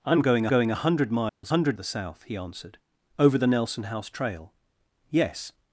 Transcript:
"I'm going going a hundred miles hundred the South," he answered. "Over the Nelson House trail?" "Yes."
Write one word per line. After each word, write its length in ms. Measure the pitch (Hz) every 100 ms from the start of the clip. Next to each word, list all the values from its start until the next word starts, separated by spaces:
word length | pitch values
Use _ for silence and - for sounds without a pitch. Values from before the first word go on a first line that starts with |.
"I'm 200 | - 160
going 240 | 135 120 110
going 240 | 127 113
a 100 | 110
hundred 300 | 160 165 117
miles 420 | 117 110 _ -
hundred 300 | 165 147
the 100 | 101
South," 380 | 95 110 92 -
he 120 | - 101
answered. 400 | 90 85 85 - _ _ _ -
"Over 200 | 143 131
the 80 | 123
Nelson 380 | 123 117 -
House 260 | 104 110 -
trail?" 420 | - 127 87 82 _ _ _ _ _ _
"Yes." 440 | 156 107 - - _ _